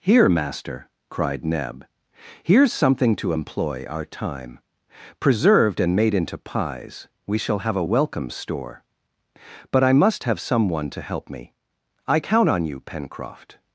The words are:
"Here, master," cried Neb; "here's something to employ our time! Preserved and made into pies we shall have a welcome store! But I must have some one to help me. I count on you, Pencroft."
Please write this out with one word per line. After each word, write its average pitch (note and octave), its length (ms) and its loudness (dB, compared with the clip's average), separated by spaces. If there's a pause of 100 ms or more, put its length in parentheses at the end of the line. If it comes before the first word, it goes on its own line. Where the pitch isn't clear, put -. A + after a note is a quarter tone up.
"Here, G#3+ 260 6
master," C#2+ 600 -2 (200)
cried C#2+ 360 -4
Neb; C2+ 400 -4 (560)
"here's B3+ 320 4
something B2+ 440 2
to F#2 160 -2
employ D#2 540 -4
our D#2 200 -8
time! C2 520 -8 (640)
Preserved B2+ 580 4
and F2+ 160 2
made A2 200 2
into E2+ 240 -2
pies C2 680 -8 (200)
we G#2 100 -2
shall A2 240 -2
have G2+ 160 -2
a F#2 80 0
welcome F2 480 -2
store! B1+ 540 -8 (880)
But C3 100 4
I C3 100 4
must F3 300 4
have A2 160 0
some A2+ 300 0
one D#2 220 -2
to D#2 120 -10
help - 260 -6
me. B1+ 240 -12 (540)
I D3+ 140 2
count G#3 320 2
on F2 160 0
you, C#2 140 -6
Pencroft." - 760 -12 (200)